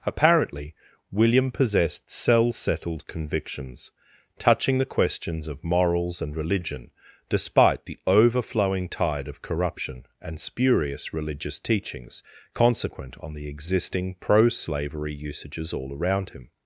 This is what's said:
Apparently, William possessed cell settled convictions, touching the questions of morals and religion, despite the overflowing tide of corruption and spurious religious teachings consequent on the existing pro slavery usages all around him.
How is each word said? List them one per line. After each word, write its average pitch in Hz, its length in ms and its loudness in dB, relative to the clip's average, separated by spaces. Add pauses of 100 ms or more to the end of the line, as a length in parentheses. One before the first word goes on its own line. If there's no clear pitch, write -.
Apparently, 110 680 2 (380)
William 117 400 4
possessed 101 580 2
cell 120 420 2
settled 82 560 -4
convictions, 73 840 -6 (480)
touching 131 380 4
the 131 80 0
questions 82 640 -2
of 73 160 -8
morals 87 580 0
and 76 140 -6
religion, 80 540 -4 (400)
despite 101 560 2
the - 220 -10
overflowing 101 840 2
tide 73 380 -2
of 73 140 -10
corruption 80 640 -4 (160)
and 80 180 -8
spurious 87 760 0
religious 76 460 -4
teachings 69 640 -4 (300)
consequent - 680 0
on 78 120 -8
the 73 140 -8
existing 90 720 -2
pro 110 300 6
slavery 76 640 -4
usages 73 600 -8
all 67 220 -6
around 95 360 0
him. 64 200 -16 (140)